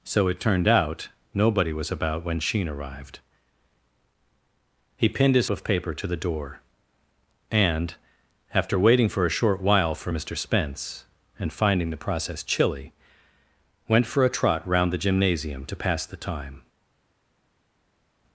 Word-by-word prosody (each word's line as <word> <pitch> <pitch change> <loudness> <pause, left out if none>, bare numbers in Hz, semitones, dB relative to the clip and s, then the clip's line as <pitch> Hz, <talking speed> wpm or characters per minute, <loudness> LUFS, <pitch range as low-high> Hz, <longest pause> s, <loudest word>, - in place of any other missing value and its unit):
So 100 -3 +1
it 90 - -2
turned 95 -5 +1
out. - - +3 0.2
Nobody 100 -5 +2
was 80 -1 -5
about 80 +1 -3
when 85 -1 -2
Sheen 95 +3 0
arrived. 70 -2 -10 1.8
He 110 - +3
pinned 135 +3 +3
his 125 - +4
of - - -3
paper 90 -5 -1
to 75 - -6
the 90 - -3
door, 75 -5 -5 0.9
and, 85 -5 +2 0.6
after 100 - +1
waiting 115 +3 +6
for 95 -3 0
a 85 - 0
short 100 -5 +2
while 95 -5 +3
for 85 - -6
Mister 80 -1 -5
Spence 70 -2 -3 0.3
and 80 - -4
finding 90 -3 +1
the 80 - -6
process - - -4
chilly, 70 -1 -1 0.9
went 115 +1 +4
for 135 +2 +2
a 125 - +4
trot 80 -10 0
round 90 0 +2
the 90 - -1
gymnasium 85 -8 0
to - - -7
pass - - -1
the - - -13
time. 70 -2 -8
90 Hz, 145 wpm, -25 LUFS, 80-100 Hz, 1.8 s, waiting